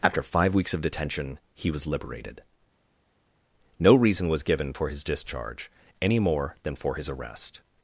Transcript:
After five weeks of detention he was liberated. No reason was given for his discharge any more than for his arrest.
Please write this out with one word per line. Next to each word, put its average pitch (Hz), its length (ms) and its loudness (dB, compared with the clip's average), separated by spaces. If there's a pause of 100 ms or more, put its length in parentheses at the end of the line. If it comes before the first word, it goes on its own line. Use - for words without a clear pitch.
After 80 200 2
five 92 320 2
weeks 95 180 0
of 85 80 -4
detention 73 560 -4 (160)
he - 160 -4
was 73 160 -4
liberated. 60 560 -8 (1400)
No 95 160 10
reason 104 340 4
was 78 140 0
given 71 320 0
for 76 140 -4
his 71 160 -8
discharge 62 680 -6 (320)
any 113 160 4
more 76 460 0
than 73 100 -4
for 67 220 -4
his 69 140 -6
arrest. 62 520 -10 (220)